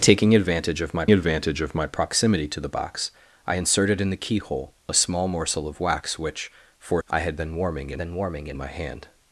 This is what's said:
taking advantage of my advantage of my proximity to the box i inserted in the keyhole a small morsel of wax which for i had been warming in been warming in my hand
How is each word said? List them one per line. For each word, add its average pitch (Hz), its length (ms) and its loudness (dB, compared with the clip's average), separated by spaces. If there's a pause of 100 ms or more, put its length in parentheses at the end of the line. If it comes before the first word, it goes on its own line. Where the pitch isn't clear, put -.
taking 107 320 8
advantage 85 480 2
of 82 140 -4
my 82 160 -2
advantage 80 500 4
of 78 140 -4
my 78 100 0
proximity 82 600 0
to - 120 -8
the - 80 -6
box - 440 -6 (340)
i 87 80 -2
inserted 98 460 2
in 98 100 2
the 92 60 -2
keyhole 73 560 -4 (160)
a - 60 -4
small 90 340 2
morsel 82 400 -2
of 76 100 -10
wax 80 400 -2
which 78 320 -6 (260)
for - 320 -2
i 80 120 0
had 80 160 -4
been 80 180 -6
warming 80 360 -4
in 67 100 -8
been 85 160 -6
warming 85 340 -6
in 67 100 -10
my 67 100 -8
hand 71 400 -10 (240)